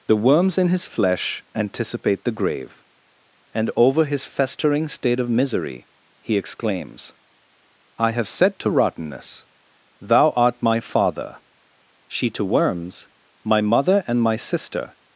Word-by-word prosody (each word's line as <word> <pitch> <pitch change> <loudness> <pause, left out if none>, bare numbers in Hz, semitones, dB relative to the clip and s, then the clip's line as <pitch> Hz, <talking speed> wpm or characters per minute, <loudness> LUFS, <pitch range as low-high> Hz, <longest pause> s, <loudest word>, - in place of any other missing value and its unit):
The 110 - +5
worms 150 - +4
in 180 -1 +3
his 185 +1 +1
flesh 90 -2 -1
anticipate 100 -1 -2
the 120 - -1
grave, 110 - -5 0.7
and 110 0 -1
over 135 +7 +5
his 140 -2 -2
festering 145 +3 0
state 125 -4 -1
of 125 -1 -2
misery 115 - -1 0.3
he 110 - -1
exclaims:" 100 -1 -4 0.8
I 115 0 +2
have 115 -2 -2
said - - +3
to - - -1
rottenness: 80 -3 -2 0.5
Thou - - +4
art 120 0 +2
my 115 -1 +2
father; - - -2 0.7
she - - -1
to - - -3
worms: 85 +1 -1 0.3
my 110 -1 +3
mother 140 - +3
and 120 0 +1
my 115 -1 +2
sister - - -3
120 Hz, 135 wpm, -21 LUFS, 105-140 Hz, 0.8 s, The